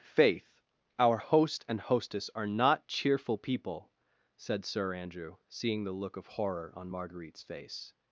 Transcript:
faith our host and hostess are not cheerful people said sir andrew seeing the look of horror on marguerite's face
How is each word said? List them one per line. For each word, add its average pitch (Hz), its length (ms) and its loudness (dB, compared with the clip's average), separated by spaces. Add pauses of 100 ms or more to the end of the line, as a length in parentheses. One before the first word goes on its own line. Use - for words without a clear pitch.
faith - 600 4 (380)
our 117 180 6
host 156 520 2
and 113 140 -2
hostess - 520 -2
are 107 140 -4
not 123 400 2
cheerful 135 500 0
people 98 520 -6 (460)
said 101 300 -4
sir 95 280 -2
andrew 87 420 -8 (120)
seeing 107 360 -2
the 95 80 -4
look 95 240 -6
of 92 120 -12
horror 90 480 -4
on 90 140 -10
marguerite's 87 560 -10
face - 500 -12 (180)